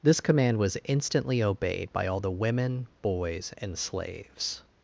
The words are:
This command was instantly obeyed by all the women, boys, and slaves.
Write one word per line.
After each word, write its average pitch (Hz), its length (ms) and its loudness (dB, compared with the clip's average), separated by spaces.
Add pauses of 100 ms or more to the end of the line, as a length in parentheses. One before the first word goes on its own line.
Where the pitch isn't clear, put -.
This 156 160 6
command 127 380 4
was 101 280 2
instantly 131 580 0
obeyed 92 500 -2
by 95 140 0
all 95 120 0
the 98 120 -2
women, 120 560 -2 (160)
boys, 90 540 -2
and 90 200 -6
slaves. - 840 -8 (220)